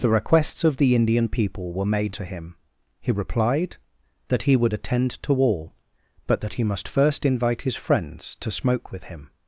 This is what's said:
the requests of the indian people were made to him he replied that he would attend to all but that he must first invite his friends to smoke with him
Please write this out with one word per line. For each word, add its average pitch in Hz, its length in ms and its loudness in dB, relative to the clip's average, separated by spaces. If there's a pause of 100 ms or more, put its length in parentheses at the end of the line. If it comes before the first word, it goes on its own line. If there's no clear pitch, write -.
the 110 180 2
requests - 440 2
of 151 140 2
the 127 180 4
indian 113 340 2
people 95 440 -2
were 95 120 -2
made 104 300 0
to 95 160 -8
him 85 320 -10 (420)
he - 120 -2
replied 117 680 0 (500)
that 123 140 0
he 135 160 4
would 113 160 2
attend 123 380 0 (100)
to 143 140 0
all 104 360 0 (540)
but 107 160 0
that 110 180 -4
he 117 40 2
must 101 220 -2
first 143 380 2
invite 120 380 0
his 131 120 -2
friends 80 680 -2
to 110 100 -4
smoke - 420 -2
with - 120 -10
him 73 260 -14 (180)